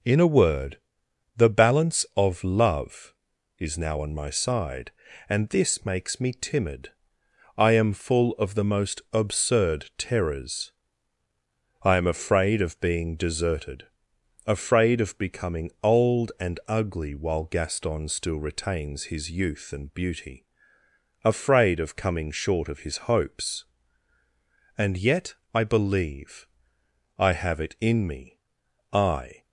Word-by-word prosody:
In 130 +5 +4
a 175 - +8
word, 75 - +3 0.6
the 115 -1 +8
balance 130 +10 +5
of 95 -3 +2
love 100 +5 0 0.5
is 80 0 -5
now 80 -3 -3
on 75 0 -6
my 75 -1 -7
side, 75 - -2 0.4
and 105 +1 0
this - - +1
makes 95 +5 -4
me 125 0 -1
timid. 70 - -4 0.7
I 110 +1 +6
am 110 -2 +5
full 120 +3 +2
of 105 -1 -2
the 105 - +1
most 100 -1 -1
absurd 100 -8 +1
terrors. 65 -3 -2 1.1
I 95 -1 +5
am 90 0 +1
afraid 95 +5 +2
of 85 -2 -2
being 85 -2 -2
deserted, 85 -1 -3 0.6
afraid 115 +1 +4
of 105 - -3
becoming 85 -4 -5
old 120 +1 +4
and 90 -2 -5
ugly 95 -9 -3
while 80 +2 -3
Gaston 80 -1 -4
still 80 +1 -3
retains 75 -1 -5
his 80 0 -7
youth 85 -5 -5
and 70 +1 -11
beauty, 85 -7 -7 0.8
afraid 110 - +4
of 80 -1 -6
coming 80 -5 -3
short 70 -1 -1
of - - -9
his - - -7
hopes! - - -1 1.1
And 100 -3 0
yet 130 - +1 0.2
I 115 -1 +2
believe 100 -10 -2 0.7
I 95 -1 +5
have 85 -2 -3
it 80 - -6
in 110 -3 +2
me, 65 -6 -12 0.5
I 90 -10 0
90 Hz, 125 wpm, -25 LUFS, 80-110 Hz, 1.1 s, a